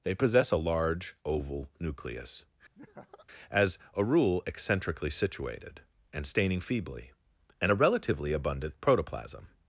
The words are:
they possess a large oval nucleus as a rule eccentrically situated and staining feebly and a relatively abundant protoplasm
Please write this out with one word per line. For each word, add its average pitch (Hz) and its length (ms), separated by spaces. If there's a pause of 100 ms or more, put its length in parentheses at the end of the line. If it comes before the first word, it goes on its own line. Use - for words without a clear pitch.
they 95 120
possess 123 360
a 87 60
large 82 640
oval 71 460 (100)
nucleus 73 680 (1040)
as 101 280 (160)
a 101 100
rule 113 420
eccentrically - 640
situated - 720 (320)
and 73 140
staining 92 340
feebly 67 520 (500)
and 92 100
a 101 40
relatively 104 580
abundant 73 460
protoplasm 73 680 (200)